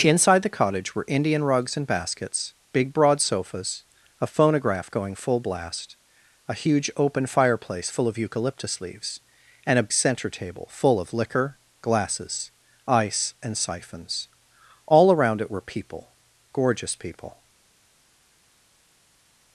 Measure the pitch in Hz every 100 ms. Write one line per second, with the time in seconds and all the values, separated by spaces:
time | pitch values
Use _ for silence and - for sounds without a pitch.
0 | 160 170 - 190 202 - 104 98 92 107
1 | - 139 151 151 143 127 123 151 139 95
2 | 82 - - - - _ _ - 135 156
3 | 147 143 - 101 90 92 92 - _ _
4 | _ _ 127 - 156 151 123 92 - 113
5 | 98 95 - 123 117 90 85 - - -
6 | _ _ _ _ - 110 165 147 143 -
7 | 143 139 131 - 127 113 - 92 - -
8 | 120 107 107 117 123 - 101 - 90 101
9 | - - _ _ _ _ - 123 107 -
10 | 143 123 101 - 92 92 - - 143 110
11 | 85 117 113 127 139 - _ _ 117 113
12 | 92 - - - - _ _ _ - 120
13 | 104 - - _ 117 107 - 87 - 82
14 | 82 - - _ _ _ - _ - 156
15 | 190 170 120 107 107 98 - 110 - -
16 | - _ _ _ _ - 131 110 92 -
17 | 90 - - - _ _ _ _ _ _
18 | _ _ _ _ _ _ _ _ _ _
19 | _ _ _ _ _